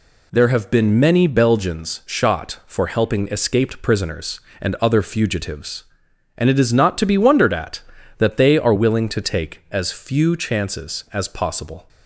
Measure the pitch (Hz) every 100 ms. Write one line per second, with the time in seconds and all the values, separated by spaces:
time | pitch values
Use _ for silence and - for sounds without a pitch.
0 | _ _ _ 113 120 123 104 120 110 107
1 | 147 180 175 113 117 113 92 80 82 -
2 | - - 117 95 - - _ - 87 120
3 | 113 107 101 104 - 120 131 - - 104
4 | 87 78 - - _ - 95 - 117 110
5 | 95 110 104 87 82 76 - - _ _
6 | _ _ _ - 120 135 120 120 165 -
7 | 196 196 233 294 123 85 76 - - -
8 | - - 110 - 135 151 120 101 113 113
9 | 110 - - 95 78 - _ 101 87 -
10 | - 135 165 165 - 110 98 - 80 -
11 | - 101 92 - 85 - 82 80 - _